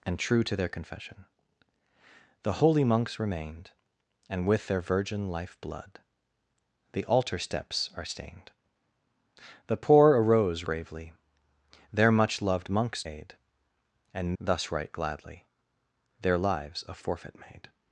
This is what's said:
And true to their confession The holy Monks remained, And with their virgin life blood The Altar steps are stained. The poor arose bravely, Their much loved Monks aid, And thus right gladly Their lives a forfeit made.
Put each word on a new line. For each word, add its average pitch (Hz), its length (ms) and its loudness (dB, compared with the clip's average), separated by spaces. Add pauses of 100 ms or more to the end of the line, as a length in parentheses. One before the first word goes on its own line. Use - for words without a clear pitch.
And 87 140 -4
true 117 260 2
to 110 120 -2
their 92 140 -2
confession - 560 -14 (1160)
The 104 200 0
holy 151 220 4
Monks 117 340 0
remained, 82 520 -6 (580)
And 90 180 -2
with 104 200 2
their 95 140 0
virgin 98 460 -2
life 87 340 -8
blood 78 380 -12 (960)
The 98 120 -4
Altar 117 340 0
steps - 580 -6
are 82 80 -10
stained. 82 460 -14 (1160)
The 110 100 -2
poor 151 340 8
arose 110 540 4
bravely, 82 500 -8 (800)
Their 110 200 6
much 110 280 2
loved 92 280 -2
Monks 110 380 -2
aid, 78 280 -14 (800)
And 90 260 -2
thus 92 300 -2
right 78 220 -6
gladly 78 540 -8 (760)
Their 90 160 2
lives 85 500 -4
a 85 60 -12
forfeit - 440 -8
made. - 320 -20 (220)